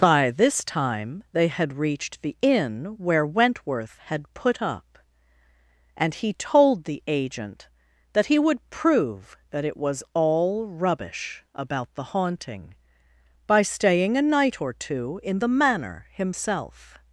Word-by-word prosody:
"By 150 Hz, -8 st, +7 dB
this 245 Hz, -, +3 dB
time 125 Hz, -, -4 dB
they 170 Hz, 0 st, +4 dB
had 165 Hz, -4 st, -2 dB
reached 145 Hz, 0 st, -4 dB
the 150 Hz, -, -5 dB
inn 205 Hz, -, +1 dB
where 170 Hz, -6 st, +2 dB
Wentworth 150 Hz, -, 0 dB
had 150 Hz, -1 st, -7 dB
put 250 Hz, -1 st, -1 dB
up, -, -, -6 dB, 1.0 s
and 160 Hz, -1 st, 0 dB
he 215 Hz, +5 st, -3 dB
told 275 Hz, -, +5 dB
the 150 Hz, -3 st, -7 dB
Agent 130 Hz, -, -5 dB, 0.5 s
that 210 Hz, 0 st, +4 dB
he 300 Hz, 0 st, +4 dB
would 300 Hz, -3 st, +1 dB
prove 125 Hz, -, 0 dB
that 145 Hz, 0 st, -4 dB
it 150 Hz, -, -4 dB
was 140 Hz, -1 st, -3 dB
all 170 Hz, +7 st, +1 dB
rubbish 175 Hz, -1 st, -4 dB
about 135 Hz, -2 st, -6 dB
the 140 Hz, +5 st, -10 dB
haunting, 170 Hz, -, -4 dB, 0.7 s
by 210 Hz, 0 st, +7 dB
staying 195 Hz, +3 st, +2 dB
a 280 Hz, -, +3 dB
night 285 Hz, -, +3 dB
or 130 Hz, -4 st, -4 dB
two 135 Hz, -, -6 dB
in 195 Hz, 0 st, -2 dB
the 235 Hz, -, +1 dB
Manor 260 Hz, 0 st, +1 dB
himself. 170 Hz, -, -5 dB
165 Hz, 140 wpm, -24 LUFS, 135-210 Hz, 1.0 s, By